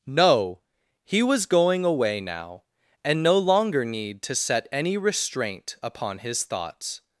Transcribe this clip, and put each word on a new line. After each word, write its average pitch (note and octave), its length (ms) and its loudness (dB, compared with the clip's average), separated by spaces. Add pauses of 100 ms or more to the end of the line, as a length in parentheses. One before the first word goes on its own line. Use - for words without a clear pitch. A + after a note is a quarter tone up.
No; C3 560 2 (420)
he G3+ 180 0
was B3 240 2
going F3+ 400 4
away A#2+ 340 2
now, F2 440 -10 (400)
and D#3 180 0
no E3+ 160 4
longer F#3 480 2
need G#2+ 380 -6
to C3+ 120 -6
set - 360 -2
any E3 260 -2
restraint B2+ 880 -4
upon G#2 360 -8
his A#2 240 -4
thoughts. - 580 -8 (200)